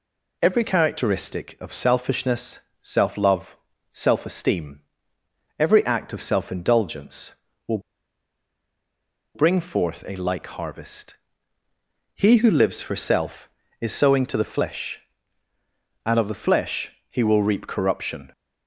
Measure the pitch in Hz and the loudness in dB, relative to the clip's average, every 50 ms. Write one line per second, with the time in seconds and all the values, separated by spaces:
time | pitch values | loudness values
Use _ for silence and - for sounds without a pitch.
0 | _ _ _ _ _ _ _ _ - 185 190 240 220 - - 175 160 143 - - | _ _ _ _ _ _ _ _ 0 2 2 2 0 0 2 2 2 2 0 -2
1 | 127 107 98 90 - - - 87 - - - _ - 92 - - - 127 123 127 | 0 0 2 2 0 -2 -2 -4 -8 -10 -14 _ -8 -4 -2 0 2 2 2 2
2 | - - 131 - - 131 120 - - - - - _ _ _ _ - - - 117 | 0 -2 -2 -2 0 -2 0 0 0 -2 -4 -6 _ _ _ _ -6 -2 2 2
3 | 101 95 - 104 101 98 98 90 87 - - _ _ _ _ _ _ _ _ - | 2 2 0 2 2 2 2 2 -2 -14 -20 _ _ _ _ _ _ _ _ 0
4 | - 135 117 - - 101 - - - 135 104 87 78 71 71 73 _ _ _ _ | 2 2 2 0 0 -2 -2 0 2 0 0 0 -4 -10 -14 -18 _ _ _ _
5 | _ _ _ _ _ _ _ _ _ _ _ - 151 160 208 208 - - 120 107 | _ _ _ _ _ _ _ _ _ _ _ -2 0 4 4 2 4 2 -2 -2
6 | - - 113 98 - - 110 98 90 - 92 90 87 - 120 117 104 85 - 73 | -4 -6 -6 -4 -2 0 0 -2 -2 -4 -8 -4 2 2 2 2 2 -2 -6 -12
7 | 71 69 - - - - - _ _ _ _ _ _ - 113 101 - _ _ _ | -10 -8 -6 -6 -6 -8 -10 _ _ _ _ _ _ -4 -4 -4 -6 _ _ _
8 | _ _ _ _ _ _ _ _ _ _ _ _ _ _ _ _ _ _ _ _ | _ _ _ _ _ _ _ _ _ _ _ _ _ _ _ _ _ _ _ _
9 | _ _ _ _ _ _ _ - 147 170 185 185 - - - 101 90 82 - - | _ _ _ _ _ _ _ 0 2 2 2 0 -2 -2 -2 0 0 0 -4 -8
10 | - - 98 92 90 90 92 87 - - - - 85 78 76 82 76 - - - | -12 -10 -8 -4 -2 -2 -4 -4 -6 -12 -10 -8 -8 -8 -8 -10 -10 -8 -8 -8
11 | - - - _ _ _ _ _ _ _ _ _ _ _ _ _ _ _ _ _ | -10 -12 -16 _ _ _ _ _ _ _ _ _ _ _ _ _ _ _ _ _
12 | _ _ _ - - 214 240 214 226 226 180 139 113 95 - - - - 101 - | _ _ _ 2 4 4 6 6 6 4 4 4 2 2 2 -4 -4 -4 -4 -2
13 | - - 117 87 82 78 - - - _ _ _ _ _ _ _ 117 107 - - | 0 2 0 0 0 -4 -10 -16 -20 _ _ _ _ _ _ _ -2 2 4 4
14 | 147 139 139 135 127 - - 110 107 - - 143 104 82 - - - - - - | 6 4 4 2 0 -2 0 -2 -2 -2 -2 -4 -4 -4 -4 -10 -10 -10 -10 -12
15 | _ _ _ _ _ _ _ _ _ _ _ _ _ _ _ _ _ _ _ _ | _ _ _ _ _ _ _ _ _ _ _ _ _ _ _ _ _ _ _ _
16 | _ 110 117 117 107 101 107 - - 180 185 131 90 - - - - - _ _ | _ 0 2 2 2 0 -4 -4 0 0 0 0 0 -2 -6 -6 -6 -10 _ _
17 | _ _ _ 127 117 107 107 107 101 104 104 98 - - - 107 95 95 - - | _ _ _ 0 2 2 2 2 2 2 0 -2 -4 -8 -6 -2 0 0 -2 -2
18 | - - - 73 69 67 _ _ _ _ _ _ _ | -4 -8 -8 -10 -14 -18 _ _ _ _ _ _ _